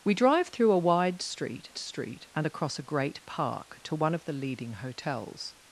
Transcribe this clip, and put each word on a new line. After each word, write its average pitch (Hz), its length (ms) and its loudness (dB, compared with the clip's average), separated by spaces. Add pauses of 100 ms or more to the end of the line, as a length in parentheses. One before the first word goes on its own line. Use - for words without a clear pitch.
We 202 120 4
drive 294 320 6
through 226 240 4
a 190 80 6
wide 180 420 4
street - 560 -8
street - 560 -8
and 156 100 0
across 156 360 -4
a 143 80 -14
great 143 380 -2
park - 580 -4
to - 120 -4
one 156 180 2
of 165 100 -6
the 165 80 -6
leading 131 420 -6
hotels. 123 800 -8 (180)